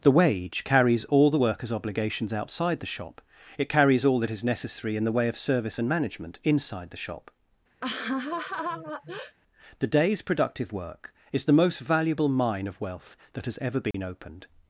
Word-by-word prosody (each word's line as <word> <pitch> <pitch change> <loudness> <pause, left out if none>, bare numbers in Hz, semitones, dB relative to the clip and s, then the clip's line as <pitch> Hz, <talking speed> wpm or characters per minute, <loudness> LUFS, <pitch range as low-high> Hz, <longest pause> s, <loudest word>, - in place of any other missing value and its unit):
The 140 - +8
wage 135 - +3
carries 125 -4 +4
all 145 +1 +6
the 155 +1 +2
worker's 120 -2 0
obligations 110 0 -3
outside 165 +10 -2
the - - -10
shop; - - -8 0.4
it 140 - -2
carries 140 -3 +5
all 130 -3 +4
that 115 -1 -1
is 110 +1 -6
necessary 110 -2 -2
in 110 - -2
the 115 - +1
way 120 +1 +2
of 115 - -2
service 120 -4 -1
and 120 +1 0
management 140 - -3
inside 140 - 0
the - - -9
shop. - - -10 2.5
The - - 0
day's 165 +7 +3
productive - - -1
work - - -10 0.2
is - - 0
the 150 - +3
most 170 +4 +5
valuable 160 -2 +1
mine 115 -7 0
of 100 -1 -10
wealth 90 -1 -10 0.2
that - - -9
has - - -6
ever 130 +1 -3
been 100 -3 -4
opened. 90 -1 -12
120 Hz, 170 wpm, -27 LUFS, 110-145 Hz, 2.5 s, The